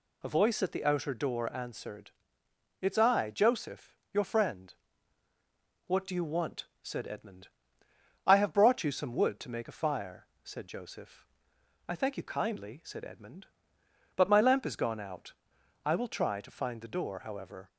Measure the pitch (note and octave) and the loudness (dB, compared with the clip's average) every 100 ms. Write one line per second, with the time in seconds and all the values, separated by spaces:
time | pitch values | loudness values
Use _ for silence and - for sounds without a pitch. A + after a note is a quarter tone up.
0 | _ _ B2+ D3 A3 G#3+ F3+ - D3 D3 | _ _ -2 2 2 2 -2 0 0 0
1 | - A#2 C#3+ A#2+ A#2 C3 B2 A2+ A#2 G#2 | -2 -2 -2 0 -2 -4 -8 -8 -10 -10
2 | G2+ _ _ _ _ _ _ _ F#3+ G3+ | -14 _ _ _ _ _ _ _ -2 4
3 | A3+ G3+ A2 G#2+ G#3+ B3 - G2+ - _ | 4 4 0 2 2 2 -6 -14 -16 _
4 | _ G3+ G3+ A3+ F#3 F#2 F#2 _ _ _ | _ -2 2 2 2 -2 -16 _ _ _
5 | _ _ _ _ _ _ _ _ - F#3+ | _ _ _ _ _ _ _ _ -2 -2
6 | F#3+ F3+ D#3+ D#3+ D3 - - _ - C3+ | 0 -4 -2 -2 -4 -8 -16 _ -8 -6
7 | A2 G#2+ G2+ F#2 F#2 _ _ _ _ _ | -6 -10 -12 -18 -20 _ _ _ _ _
8 | _ _ - G3 G3+ G3+ A3 B3 D3+ - | _ _ 6 6 6 8 8 8 0 -2
9 | C3 B2+ F#3 G2+ B2 A#2 - - D#3 C3+ | -4 0 0 0 -6 -6 -8 -4 -2 -2
10 | G2 F#2+ _ _ - - F#2+ G2+ F2+ - | -4 -10 _ _ -12 -12 -10 -10 -10 -14
11 | G2+ - _ _ _ _ _ _ - F3 | -16 -20 _ _ _ _ _ _ -10 -2
12 | C#4 - - C#3 G#3 - G2+ D3 - A2+ | -2 -2 -6 -2 -2 -4 -10 -12 -10 -10
13 | - G2 G#2 E3 - _ _ _ _ _ | -10 -12 -14 -16 -18 _ _ _ _ _
14 | _ - F#3 G#3 A#3+ C4+ D#3 - B2 A2 | _ 2 6 6 6 4 0 -2 -2 -2
15 | G2+ F2+ - _ _ _ _ _ D3 F3+ | -8 -10 -14 _ _ _ _ _ -2 0
16 | A#3 - D3+ G2+ - - B2+ A#2 A2+ F3+ | -2 -2 -2 -2 -8 -6 -4 -4 -6 -4
17 | C3+ F#2+ A2+ G2+ F#2+ F#2+ G2 | -4 -6 -8 -10 -10 -12 -14